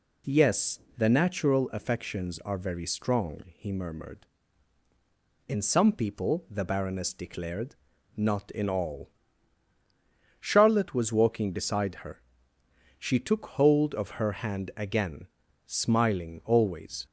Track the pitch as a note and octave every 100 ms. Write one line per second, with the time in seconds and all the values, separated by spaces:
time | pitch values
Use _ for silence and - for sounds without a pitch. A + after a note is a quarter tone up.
0 | _ _ - C#3+ C3+ G2 - - _ -
1 | A2 B2+ F3+ F3+ D3 C3+ B2+ G#2+ - A#2
2 | - G#2 F2+ E2+ - G2 F#2 F2 E2 -
3 | - B2 F2 D#2 F2+ - G#2 F#2+ F2+ D#2+
4 | C#2+ - _ _ _ _ _ _ _ _
5 | _ _ _ _ - G#2+ - D#3+ G#3+ -
6 | G#2+ - F#2+ E3 - G2+ F#2 G2 F#2+ F#2+
7 | F2+ - F2 - E2+ F2+ C3 _ _ _
8 | _ - G#2+ G2+ - - G2+ F#2 E2+ E2+
9 | - _ _ _ _ _ _ _ _ _
10 | _ _ _ _ - G3+ A3 G#3+ F#3+ B2
11 | A2 A2 A2+ - G#2 F2+ - G#2 G2 F2+
12 | D#2 - _ _ _ _ _ _ _ _
13 | - B2 - G#3+ - - D3 D3 D3+ G#2+
14 | G2+ - G#2+ F#2+ A2 G2 F#2 - G2+ A2
15 | F#2+ D2 - _ _ _ _ - - A2+
16 | A#2 F#2+ E2 E2 - A#2 G#2 E2 F2 -
17 | -